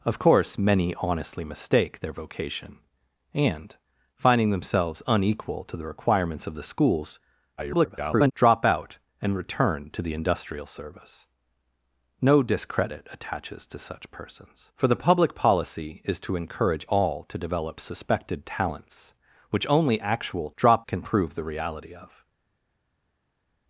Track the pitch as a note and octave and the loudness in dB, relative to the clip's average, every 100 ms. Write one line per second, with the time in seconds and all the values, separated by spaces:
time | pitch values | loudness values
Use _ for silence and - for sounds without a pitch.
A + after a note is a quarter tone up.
0 | B2 - E3+ A#2+ F2 - G2+ G2 F2 - | -2 2 6 6 4 0 2 4 2 -2
1 | F2 E2 - - D#2 D2 - B2 E2 - | -2 -2 -4 -8 -8 -10 2 2 2 -6
2 | D#2+ D2+ D#2 - D2+ - - - _ _ | -8 -8 -10 -8 -8 -8 -12 -20 _ _
3 | _ _ _ D3 C#3+ D#2 D#2 - _ _ | _ _ _ 0 0 0 -10 -20 _ _
4 | _ _ B2+ A#2+ G#2+ F#2+ - G2 E2+ D#2+ | _ _ 4 6 4 2 0 0 0 -4
5 | - G#2+ F#2+ G#2+ - D#2+ - E2+ D#2 - | 0 2 2 0 -4 -8 -8 -8 -8 -2
6 | - G2+ E2+ D#2 - D2+ - - C#3+ E2 | 2 4 2 -4 -6 -8 -10 2 2 2
7 | D2+ - _ _ _ - D2+ E3 D#3+ - | -2 -16 _ _ _ -12 -4 0 0 -2
8 | - B2+ C#3+ - A#2 A2+ A#2 D#2+ - - | -2 2 2 6 4 6 2 2 -4 -20
9 | _ _ G2+ G2 F2 - A#2+ D2 D2 - | _ _ -4 -2 -4 0 0 0 -6 -6
10 | E2+ D#2 E2 F2 - D2 C#2+ - D2+ - | -4 -2 0 -2 -4 -10 -10 -12 -14 -14
11 | - - _ _ _ _ _ _ _ _ | -20 -20 _ _ _ _ _ _ _ _
12 | _ _ C3 D3 A#2 G2 - - D2+ D2 | _ _ 4 4 4 -2 -2 -4 -4 -6
13 | - - - D#2+ - D#2+ - D2+ - - | -14 -16 -10 -10 -10 -16 -14 -14 -12 -14
14 | - - - - - - - _ B2+ A#2+ | -16 -16 -16 -18 -20 -20 -20 _ 2 2
15 | - F3 E3 - A#2+ F#2 D2+ - D#2 D#2+ | 4 4 2 4 4 4 2 -6 -10 -8
16 | - F2+ - F2+ E2 - G#2+ D#2+ - G2+ | -6 -6 -4 -4 -6 -2 0 0 -2 0
17 | F#2 D2 - F2+ E2 F2 D#2+ - - F2 | 0 -4 -10 -8 -4 -4 -4 -8 -10 -10
18 | - G#2+ - E2 - - F2+ D2+ - - | -2 -4 -2 -10 -8 -2 -2 -2 -14 -18
19 | - _ _ _ _ G#2 - D3 D3+ A2 | -18 _ _ _ _ -4 2 2 2 0
20 | G2+ A#2 - F2+ D2+ - A#2+ A2+ - F#2+ | -2 -4 -4 -6 -8 2 4 4 2 -8
21 | - A2 E2+ - D#2 D#2 E2 D#2 E2 F2 | 0 0 0 -4 -6 -6 -6 -8 -12 -18
22 | - _ _ _ _ _ _ _ _ _ | -20 _ _ _ _ _ _ _ _ _
23 | _ _ _ _ _ _ | _ _ _ _ _ _